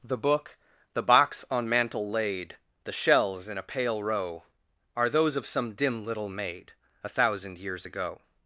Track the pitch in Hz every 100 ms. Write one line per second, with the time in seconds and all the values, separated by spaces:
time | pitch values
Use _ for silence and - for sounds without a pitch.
0 | 117 120 143 147 - - _ _ _ 117
1 | 101 123 143 - - 127 117 120 117 113
2 | 104 110 107 95 85 - _ _ - -
3 | - 143 104 95 95 98 - 139 123 107
4 | 104 107 90 82 _ _ _ _ _ -
5 | 120 147 160 139 - 135 120 104 139 113
6 | 107 107 104 98 98 87 - - _ _
7 | 104 - 120 101 95 87 98 92 90 98
8 | 90 87 _ _